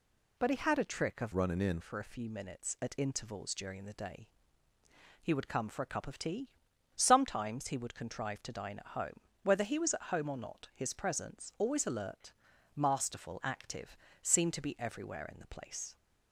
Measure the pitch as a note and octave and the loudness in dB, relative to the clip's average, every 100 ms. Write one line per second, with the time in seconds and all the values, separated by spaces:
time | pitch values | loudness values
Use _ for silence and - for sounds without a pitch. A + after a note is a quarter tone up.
0 | _ _ _ _ B3 C4+ D#4 D4 G#3+ - | _ _ _ _ 2 4 4 4 2 0
1 | C3+ - A2+ F2+ F#2 E2+ G2 E2+ - G#2 | 0 0 0 2 4 4 2 2 -2 -8
2 | G#2 - A2+ G#2+ F#2+ - - - B2 - | -6 -6 -4 -4 -6 -6 -8 -4 -4 0
3 | C#3 - A2+ G2+ - - G2 F#2+ G2 G#2 | 0 0 -6 -6 -4 -4 -4 -6 -10 -8
4 | G2 - A2 _ _ _ _ _ _ - | -8 -8 -16 _ _ _ _ _ _ -20
5 | - - - C#3+ - C3 G#2+ - C3 - | -20 -6 0 2 2 -2 0 -4 -2 -2
6 | - - D#3+ G#3 C#4 _ _ _ _ - | -4 -4 -4 -4 -6 _ _ _ _ 0
7 | - B3+ C4+ - G#2+ A#2+ - C3+ A#2+ - | 8 8 8 0 -2 -4 -4 -4 -4 -6
8 | A#2 - A2 G#2 - A2 G2+ G#2 - B2+ | -8 -4 -4 -4 -6 -6 -6 -8 -8 -4
9 | F2 - _ _ F#3+ G3 G#3 D4+ E4 - | -4 -6 _ _ 4 4 4 0 0 0
10 | - F3 D3 C3+ G#2+ - - - B2+ - | 0 0 0 -4 -6 -10 -20 -6 -6 -2
11 | F#3+ D3 - - - _ A3 D4 G#3 A2+ | -2 -2 -6 -12 -16 _ 2 2 0 0
12 | G2 - - _ - - _ - C#3+ C3+ | -4 -8 -18 _ -20 -20 _ 2 4 4
13 | - - - F2 - - - - - - | 0 -6 -8 -6 -4 -6 -8 -10 -10 -18
14 | - - - - E3+ D#3 C#3+ - A#2 - | -20 -10 4 4 4 0 -6 -4 -6 -4
15 | G2+ F2 D2+ - - - - - - - | -8 -6 -8 -10 -12 -12 -8 -8 -8 -12
16 | _ _ _ | _ _ _